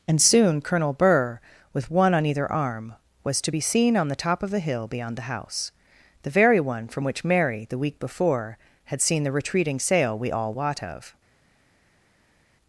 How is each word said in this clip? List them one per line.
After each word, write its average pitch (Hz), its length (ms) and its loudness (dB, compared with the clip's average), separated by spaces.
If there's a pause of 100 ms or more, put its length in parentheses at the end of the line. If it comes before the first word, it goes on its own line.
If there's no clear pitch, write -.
And 160 140 2
soon 190 400 6
Colonel 156 320 0
Burr, 131 460 4 (340)
with 143 180 -4
one 185 220 4
on 156 120 2
either 143 260 -2
arm, 113 440 -4 (280)
was 139 180 -2
to - 100 -4
be 156 120 -2
seen 233 360 2
on 156 120 2
the 139 60 -2
top 170 280 -2
of 202 80 -6
the 202 100 -2
hill 123 260 -4
beyond 117 300 -8
the 117 60 -8
house, - 480 -8 (520)
the 143 80 -6
very 208 300 4
one 120 260 -6
from 135 180 -6
which 135 220 -4
Mary, 147 460 0
the 127 80 -6
week 143 200 -4
before, 123 600 -2 (280)
had 139 140 -8
seen 156 240 0
the 135 80 -2
retreating 147 460 0
sail 123 400 0
we 120 120 -4
all 110 240 -4
wot 139 300 -4
of. 76 320 -14 (1500)